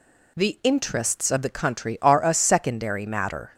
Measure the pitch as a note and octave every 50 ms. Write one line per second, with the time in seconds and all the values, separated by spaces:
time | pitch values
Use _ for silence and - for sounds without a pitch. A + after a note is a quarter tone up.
0 | _ _ _ _ _ _ _ E3 F#3+ G#3+ - _ - B3+ C#4 C#4 - - - B2
1 | A2+ - - - - - C3+ C3+ C3 - _ - - C#3 A#2 - - A2+ A2+ -
2 | - C#3 C#3+ D3+ - E3 E3 - - - F#3+ E3+ - C#3 A#2+ A2 A2+ A2 G2+ G2+
3 | G#2 G#2+ A2 G#2 F#2+ G2 - C#2+ A1+ - _